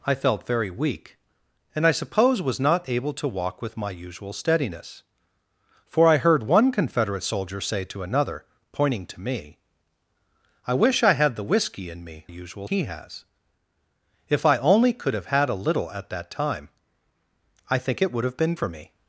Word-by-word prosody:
I 140 - +1
felt 130 -8 -1
very 115 -5 -1
weak, 90 - -5 0.6
and 155 +2 +1
I 165 - +8
suppose 220 - +2
was 130 -6 -2
not 155 +3 +2
able 125 +4 -2
to 145 +1 -4
walk 95 -6 -5
with 115 -2 -8
my 105 -2 -4
usual 90 +3 -11
steadiness, 140 - -2 0.8
for 165 +1 +5
I 160 -1 +7
heard 160 -3 +4
one 230 - +5
Confederate 115 - -1
soldier 100 -1 -4
say 100 -2 -2
to 100 - -10
another, 135 +11 -2 0.3
pointing 130 -10 -1
to - - -13
me, 105 -9 -6 1.1
"I 125 - -1
wish 250 - +3
I 215 -4 +8
had 150 -3 +2
the 105 +3 -7
whiskey 160 - 0
in 85 +1 -13
me 80 -2 -15
usual 90 +3 -12
he 195 -4 -1
has." 85 -8 -11 1.0
If - - 0
I - - +6
only 215 - +5
could 245 - -3
have - - -5
had 140 0 +2
a 95 -4 -4
little - - -1
at - - -10
that - - -8
time, - - -4 1.0
I 130 - +3
think 130 +6 -2
it 190 - +1
would 120 0 -2
have 125 0 -3
been 165 +1 +1
for 165 - -3
me. 80 -3 -14
125 Hz, 180 wpm, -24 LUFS, 95-160 Hz, 1.1 s, I